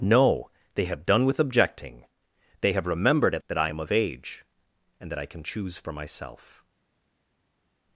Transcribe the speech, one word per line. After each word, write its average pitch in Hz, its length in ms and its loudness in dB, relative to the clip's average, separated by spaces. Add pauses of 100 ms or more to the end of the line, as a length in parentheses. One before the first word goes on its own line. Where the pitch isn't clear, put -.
"No, 104 460 4 (240)
they 95 120 -2
have 85 200 -8
done 110 220 4
with 131 120 0
objecting. 120 680 0 (540)
They 101 120 2
have 90 140 0
remembered 98 480 2
at 80 120 -6
that 82 120 -4
I 80 100 0
am 80 140 -6
of 78 100 -6
age, 98 540 -2 (560)
and 85 100 -10
that 73 80 -6
I 71 60 -6
can 80 180 -14
choose 95 340 -8
for - 140 -10
myself. 73 720 -12 (1300)